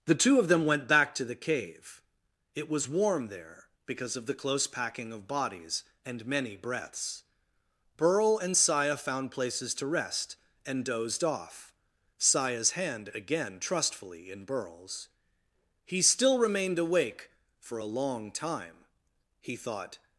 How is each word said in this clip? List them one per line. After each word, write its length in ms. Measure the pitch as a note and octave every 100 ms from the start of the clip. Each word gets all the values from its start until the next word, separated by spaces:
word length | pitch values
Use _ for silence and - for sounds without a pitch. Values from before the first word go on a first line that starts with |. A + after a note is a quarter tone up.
The 100 | -
two 240 | D#3 B3+ C4+
of 80 | F3
them 180 | E3
went 220 | D3+ D3 B2
back 260 | D3+ C#3+
to 100 | -
the 100 | A#2+
cave. 640 | B2 - D3 F2+ D#2 - - _ _ _ _ _
It 140 | - D#3+
was 200 | D3+ B2
warm 380 | D#3+ G#3 E3+ A2+
there, 400 | F#2+ D#2+ E2 - _
because 300 | - C3 B2
of 100 | B2+
the 80 | A#2
close 340 | - C#3 C#3 -
packing 460 | - A#2+ - A2+
of 140 | A2+ G2
bodies 560 | C#3+ B2 F#2+ E2 - - _
and 220 | B2+ B2
many 300 | A2 C#3+ B2
breaths. 680 | G2 A#2 A#2+ D#2+ - - - _ _ _ _ _ _ _ -
Burl 420 | D#3+ G3 A3 G#3+
and 200 | F3+
Saya 420 | F3+ - D3 C#3+ C#3+
found 340 | - C3 C3
places 420 | - B2+ - B2
to 120 | - C#3
rest 500 | E3 G2 - - - _ _ -
and 180 | C3
dozed 400 | B2 A#2 A2+ -
off, 480 | E3 B2 E2 - - _ _ _ _ _
Saya's 520 | - D3+ C3 A#2 A2
hand 400 | F3 F3+ A#2 G2+
again 440 | A2 F#2+ D#3+ A2+ F#2
trustfully 720 | - F3 - - F#2+ E2+ F2+
in 140 | G2
Burl's. 640 | G2 C3+ F#2 E2+ F#2 - - _ _ _ _ _ _ _
He 160 | - F#3
still 380 | - - C4 B3+
remained 400 | A3+ G3+ F#3+ E3+
awake 520 | E3+ F3+ B2 - - _ _ _
for 200 | - A2+
a 80 |
long 460 | G#2+ A2+ C#3 A#2+ G#2+
time. 480 | - D#3 D3 E2+ E2+ _ _ _ _ _ _
He 140 | -
thought 440 | A#2 - G#2 F2 - _